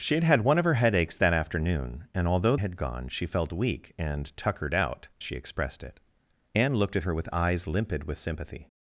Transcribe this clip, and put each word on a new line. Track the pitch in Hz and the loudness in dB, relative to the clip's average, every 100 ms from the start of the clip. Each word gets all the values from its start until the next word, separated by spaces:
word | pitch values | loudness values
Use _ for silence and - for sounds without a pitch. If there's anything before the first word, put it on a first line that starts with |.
She | - | 0
had | 151 | 2
had | 165 139 | 4 6
one | 110 160 | 6 4
of | |
her | 170 | 4
headaches | 127 117 98 82 - | 4 4 4 2 2
that | 92 | 4
afternoon, | 82 78 82 82 80 62 62 - | 4 0 0 0 0 -2 -8 -6
and | 95 85 | -2 2
although | 90 104 131 | 2 2 2
had | 101 | -2
gone | 90 67 60 64 | -4 -6 -6 -8
she | - | -6
felt | 87 92 82 | -4 -2 -2
weak | 85 120 76 - - | -2 -2 -2 -8 -6
and | 78 73 73 | -4 -2 -6
"tuckered | - 107 - 78 | -4 -4 -4 -2
out," | 85 73 - - _ | 0 -2 -4 -14 _
she | - | -10
expressed | 64 - - 69 - | -8 -8 -4 -6 -6
it. | 60 - _ _ _ _ _ | -14 -16 _ _ _ _ _
Anne | 104 131 123 | 0 2 2
looked | 101 98 | 2 0
at | |
her | 85 | 0
with | 80 80 | -2 -2
eyes | 85 87 87 - | 0 0 0 0
limpid | 87 110 78 | -2 -2 -4
with | 76 71 | -4 -6
sympathy. | - 76 76 - - _ | -4 -6 -8 -12 -16 _